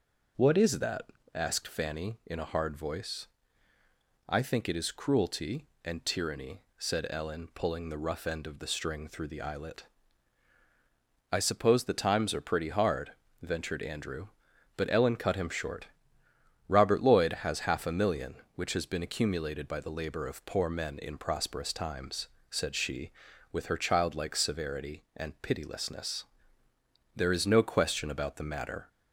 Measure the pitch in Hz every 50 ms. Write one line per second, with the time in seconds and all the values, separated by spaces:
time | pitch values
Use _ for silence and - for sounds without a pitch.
0 | _ _ _ _ _ _ _ - 120 143 160 190 220 196 117 73 - 117 - -
1 | - - _ _ _ - _ - 80 71 - - - - - - 80 76 76 78
2 | 87 107 117 - _ - 85 80 78 - - 80 80 78 76 73 78 73 76 92
3 | - - - - - _ _ _ _ _ _ _ _ _ _ _ _ _ _ _
4 | _ _ _ _ _ - - 107 131 - - 117 - - 82 85 80 - - -
5 | - - 143 123 90 - - - 78 78 113 160 - _ _ _ - 82 85 82
6 | _ - - 95 85 78 73 69 65 65 - 98 _ _ _ _ - - - 82
7 | 78 - - 78 78 78 78 82 82 - _ - - 85 82 85 85 82 76 73
8 | 76 80 82 - - 82 80 80 78 80 73 - - - - - - 82 78 73
9 | 78 80 - - 80 73 78 71 - 73 73 71 71 80 - - - _ _ _
10 | _ _ _ _ _ _ _ _ _ _ _ _ _ _ _ _ _ _ _ _
11 | _ _ _ _ _ _ - 98 - - 101 - - 117 120 123 - - - -
12 | - 98 101 110 110 101 85 73 - - 90 85 80 78 85 104 110 104 73 65
13 | 73 - - _ _ _ _ _ - 85 85 80 - - 82 - - 80 78 76
14 | 71 71 67 67 92 - _ _ _ _ _ _ _ _ _ - 98 - - 110
15 | 123 120 117 110 - 107 101 98 87 82 - - - 71 - - - - _ _
16 | _ _ _ _ _ _ _ _ _ _ _ _ _ - 92 101 104 95 101 -
17 | - 131 120 95 82 82 - - - 85 76 - - - 82 - - 85 82 92
18 | 104 98 82 69 65 65 85 - - _ _ - 90 - - 95 80 - 95 87
19 | 87 - - - 120 104 92 85 78 76 76 76 73 - 78 73 71 - 78 82
20 | 80 78 71 82 73 - 78 - _ - - 98 90 82 82 82 80 76 73 -
21 | - - 76 - - - 78 71 - - - 67 69 - - - 87 78 73 65
22 | 69 - - - - - - _ _ _ - - - 71 - - - - 67 64
23 | 71 - _ - - - - - - _ - 85 - - 85 80 - - 95 87
24 | 87 85 80 78 76 76 - - - - 76 82 78 71 69 69 69 73 76 -
25 | _ _ _ - 80 78 - _ - - 135 - 76 - - - - - - -
26 | - - - - - _ _ _ _ _ _ _ _ _ _ _ _ _ _ _
27 | _ _ _ - 90 90 92 87 - 101 107 113 110 - - 107 82 - - -
28 | - 76 71 71 71 - - - 76 76 76 - - - - - - _ _ _
29 | _ _